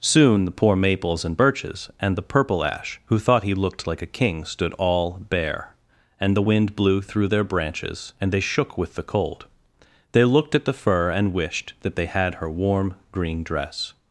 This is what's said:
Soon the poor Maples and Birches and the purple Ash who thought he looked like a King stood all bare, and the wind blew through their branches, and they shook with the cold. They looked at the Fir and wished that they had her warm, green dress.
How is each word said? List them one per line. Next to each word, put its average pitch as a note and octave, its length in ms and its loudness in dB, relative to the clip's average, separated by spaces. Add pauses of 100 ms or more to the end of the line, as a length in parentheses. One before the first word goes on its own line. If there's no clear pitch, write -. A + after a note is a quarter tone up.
Soon A#2 420 6
the F2+ 120 -6
poor G#2 180 4
Maples F#2 480 0
and E2 140 -4
Birches - 560 -2 (100)
and G2 140 0
the G2 80 -4
purple G2 420 0
Ash - 420 -6
who A2 120 2
thought A#2+ 240 2
he G2 100 -2
looked F#2+ 320 -2
like E2 160 -4
a - 140 -12
King E2 300 -2
stood - 300 -4
all F2+ 440 0 (100)
bare, E2 460 -4 (460)
and G2 160 2
the G#2 120 2
wind G#2+ 300 2
blew G2 240 2
through G2+ 280 -2
their G#2+ 160 2
branches, E2 760 -6
and G2 100 0
they G2 100 2
shook - 360 -2
with F2 180 -4
the F2 80 -6
cold. - 440 -4 (680)
They A#2+ 120 6
looked C#3+ 300 2
at C#3+ 120 0
the C#3+ 80 -2
Fir F2 360 2
and G2 220 0
wished E2+ 480 -4
that - 160 -4
they E2+ 100 -2
had F#2 300 -2
her E2 140 -8
warm, F#2+ 460 0 (140)
green E2 320 -4
dress. D2+ 520 -6 (160)